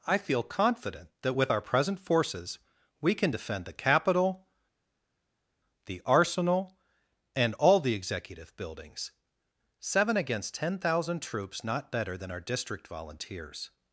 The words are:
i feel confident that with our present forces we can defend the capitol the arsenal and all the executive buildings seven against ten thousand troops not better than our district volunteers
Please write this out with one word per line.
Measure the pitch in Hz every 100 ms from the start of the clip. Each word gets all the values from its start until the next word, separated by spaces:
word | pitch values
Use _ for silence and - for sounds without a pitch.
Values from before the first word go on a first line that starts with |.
| -
i | 202
feel | - 127
confident | - - 220 233 101 82 - _
that | 131
with | 127 131
our | 110
present | - 127 143 190
forces | - 165 165 87 87 - _ _ _ _
we | 151
can | 208 185
defend | 113 - 101
the | 85
capitol | - 131 151 - 180 185 185 _ _ _ _ _ _ _ _ _ _ _ _ _ _ -
the | 90
arsenal | - 135 175 - 175 185 190 _ _ _ _ _ _ 120
and | 120
all | 107 151 196
the | 135
executive | 107 90 92 - 80 80 -
buildings | 87 80 78 - - _ _ _ _ _ _ _
seven | - 196 214 214
against | 139 110 -
ten | - 160 190
thousand | 175 165 160 170
troops | - 110 98 -
not | 113 127 -
better | 120 101 92
than | 92
our | 90
district | 85 123 - 101 -
volunteers | 82 80 78 - 92 76 - - _ _